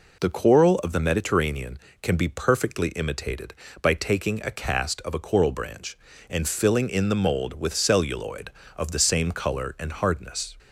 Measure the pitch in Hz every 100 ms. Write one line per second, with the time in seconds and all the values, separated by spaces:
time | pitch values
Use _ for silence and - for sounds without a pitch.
0 | _ _ 90 - 117 135 170 185 - 87
1 | 80 87 - 92 78 71 62 64 - _
2 | - 85 87 - - 127 - - 85 -
3 | 78 71 - 62 - - - - 82 82
4 | - 101 107 107 - - - 65 65 -
5 | 87 80 - 104 78 64 55 55 - -
6 | - - - 87 78 - 107 120 127 95
7 | 101 104 92 67 65 71 80 - - 101
8 | 76 60 53 - - - - - 80 80
9 | - 82 82 - 78 67 65 - 78 -
10 | 98 80 - - - - _